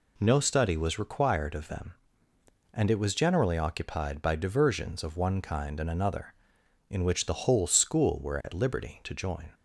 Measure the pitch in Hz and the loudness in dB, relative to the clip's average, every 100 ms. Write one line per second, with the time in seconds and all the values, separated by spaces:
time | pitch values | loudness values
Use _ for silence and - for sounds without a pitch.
0 | _ _ 104 139 - 143 107 80 82 - | _ _ 4 4 4 2 2 2 0 -2
1 | 104 - 139 90 73 76 - - 90 - | -6 0 2 2 -2 -6 -8 -10 -12 -16
2 | _ _ _ _ _ _ _ - 104 110 | _ _ _ _ _ _ _ 0 2 2
3 | 104 - 160 180 101 82 78 - - 82 | 0 2 4 4 4 2 -2 -4 -6 -4
4 | 73 73 80 78 92 120 151 98 - 82 | -4 -2 -2 0 -2 2 2 2 -6 -6
5 | 82 82 90 95 - 78 73 76 80 82 | -8 -2 0 0 -2 -4 -4 -4 -2 0
6 | 98 78 - _ _ _ _ _ _ 98 | 0 -2 -10 _ _ _ _ _ _ -2
7 | 90 90 - 82 - 123 85 - - 160 | 0 0 -2 -2 2 2 4 2 2 2
8 | 120 69 69 71 - 85 131 62 - - | 2 0 -4 -4 -4 -2 -2 -2 -8 -14
9 | - - 95 82 - - | -12 -6 -4 -6 -10 -18